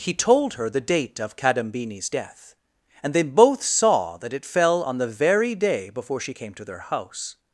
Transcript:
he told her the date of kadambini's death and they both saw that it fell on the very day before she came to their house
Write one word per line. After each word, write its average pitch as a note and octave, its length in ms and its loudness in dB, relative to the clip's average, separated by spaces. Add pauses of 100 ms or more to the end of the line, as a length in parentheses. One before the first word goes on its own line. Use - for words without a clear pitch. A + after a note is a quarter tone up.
he F3+ 140 -4
told C4 400 2
her A#2 120 -4
the A2+ 140 -2
date C#3+ 380 -2
of A2 160 -8
kadambini's A2+ 720 -2
death - 480 -8 (480)
and C#3+ 100 -2
they E3 100 4
both A3 380 6
saw G#2 580 2
that A#2+ 140 -8
it C3+ 120 -8
fell F3 360 2
on B2+ 180 -4
the B2 80 0
very F#3+ 480 0
day D#3+ 340 -2
before B2 300 -6
she B2 160 -8
came G#2+ 220 -12
to A2 100 -14
their F#2 260 -12
house - 460 -8 (160)